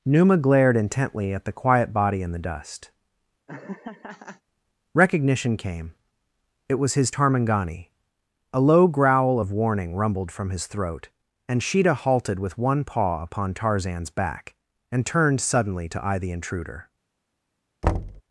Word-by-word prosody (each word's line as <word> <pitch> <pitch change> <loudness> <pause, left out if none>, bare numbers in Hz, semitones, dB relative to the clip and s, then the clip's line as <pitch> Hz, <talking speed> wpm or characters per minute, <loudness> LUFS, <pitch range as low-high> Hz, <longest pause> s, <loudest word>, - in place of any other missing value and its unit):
Numa 175 +8 +6
glared 135 -4 +5
intently 105 -2 -2
at 95 0 -8
the 105 - -5
quiet 125 -1 +2
body 100 -2 0
in 90 -2 -6
the 85 - -7
dust. 85 - -10 2.0
Recognition 135 - +3
came. 85 -4 -10 0.7
It 135 - +1
was 135 -2 0
his 135 -5 +2
Tarmangani. 110 - 0 0.7
A 130 - +1
low 165 +7 +7
growl 130 -5 +3
of 105 -3 -3
warning 100 -5 -2
rumbled 95 -3 -2
from 95 +2 -7
his 90 -2 -5
throat 90 -4 -7 0.4
and 125 -1 -1
Sheeta 195 -3 +3
halted 125 -7 -1
with 95 -4 -7
one 135 +4 0
paw 85 -9 -2
upon 95 +2 -6
Tarzan's 90 -5 -3
back - - -6 0.4
and 125 -2 -1
turned 145 +1 +2
suddenly 100 -10 -1
to 85 - -9
eye 100 -1 -2
the 95 -1 -7
intruder. 85 0 -9
110 Hz, 135 wpm, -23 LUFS, 95-135 Hz, 2.0 s, low